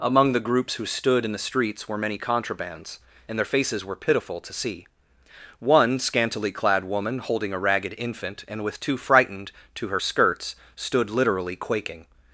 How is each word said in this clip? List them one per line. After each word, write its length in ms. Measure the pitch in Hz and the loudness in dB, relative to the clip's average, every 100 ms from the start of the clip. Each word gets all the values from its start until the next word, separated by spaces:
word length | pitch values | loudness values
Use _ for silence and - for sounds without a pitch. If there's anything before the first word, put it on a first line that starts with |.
Among 300 | 120 135 139 | 4 4 6
the 80 | 123 | 2
groups 360 | 110 123 123 | 2 0 0
who 120 | - 107 | -6 -4
stood 380 | - 135 127 | 0 2 2
in 60 | 113 | 0
the 60 | 104 | -4
streets 500 | - 131 110 107 - | -2 0 0 -4 -6
were 100 | 104 | -4
many 200 | 107 101 | -2 -4
contrabands, 800 | - 120 110 90 90 82 80 - _ - - | -2 -2 -2 -6 -8 -10 -14 -16 _ -20 -8
and 100 | 110 | -4
their 80 | |
faces 400 | 104 135 131 107 | 0 0 0 -4
were 100 | 95 | -6
pitiful 460 | 95 - 135 - 87 | -4 2 0 0 -10
to 120 | - | -8
see. 340 | - 123 87 - _ _ _ _ - - _ | -6 -6 -6 -14 _ _ _ _ -20 -20 _
One 400 | 120 151 120 131 | 6 6 6 2
scantily 520 | - 131 117 113 104 | 0 0 0 -2 -4
clad 340 | - 107 98 | 0 2 2
woman, 340 | 92 101 104 127 | 0 -4 -2 -6
holding 340 | - 113 101 | -4 -2 -2
a 60 | 95 | -2
ragged 340 | 98 98 95 104 | 2 2 0 -8
infant, 440 | 120 110 95 101 - | -8 -6 -10 -10 -12
and 160 | 107 | -6
with 160 | 104 - | -6 -4
two 180 | - 131 | -4 -4
frightened, 540 | - 131 - 98 98 - - | 6 6 6 -6 -14 -18 -18
to 140 | - 104 | -10 -4
her 100 | 95 | -2
skirts, 580 | - - 104 85 - - - - | -2 4 2 2 -8 -12 -20 -10
stood 340 | - 127 107 | 0 0 2
literally 480 | 113 120 95 90 92 | 2 2 2 -2 -8
quaking. 480 | - 110 - 82 82 _ _ | -4 -4 -4 -14 -18 _ _